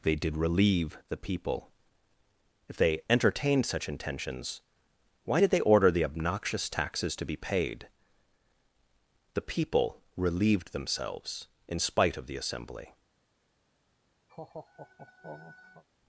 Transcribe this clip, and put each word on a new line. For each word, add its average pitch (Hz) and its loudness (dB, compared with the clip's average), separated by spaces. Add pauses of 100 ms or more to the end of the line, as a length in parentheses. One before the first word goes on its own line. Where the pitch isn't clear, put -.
They 80 2
did 78 -2
relieve 85 2 (120)
the - -6
people. - -6 (960)
If - -12
they 80 2
entertained 123 4
such - -4
intentions, 69 -8 (640)
why 131 0
did 190 4
they 180 2
order 98 8
the 82 2
obnoxious 82 -4
taxes - -4
to 82 -4
be 80 -4
paid? 80 -4 (1500)
The - -2
people - 0 (160)
relieved 92 2
themselves, 60 -6 (220)
in 85 -4
spite - 0
of 67 -12
the 67 -10
Assembly. 60 -10 (3000)